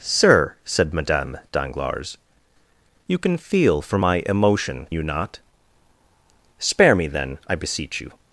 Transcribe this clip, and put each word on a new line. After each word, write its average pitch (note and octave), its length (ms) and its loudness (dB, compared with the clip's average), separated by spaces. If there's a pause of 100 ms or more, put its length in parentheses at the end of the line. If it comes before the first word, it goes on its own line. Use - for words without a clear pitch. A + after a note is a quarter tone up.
"Sir," A2+ 520 4 (100)
said E2 300 -2
Madame C#2+ 420 -2 (140)
Danglars, C2+ 640 -6 (880)
"you F3+ 140 -2
can F3 180 0
feel A#2+ 460 2
for - 160 -2
my F2+ 300 2
emotion, G2+ 640 0
you D#2+ 120 -4
not? D2+ 360 -6 (1200)
Spare D#3 380 4
me, E2 100 0
then, C#2 400 -6
I F#2+ 80 -2
beseech - 460 -8
you. B1+ 100 -14 (220)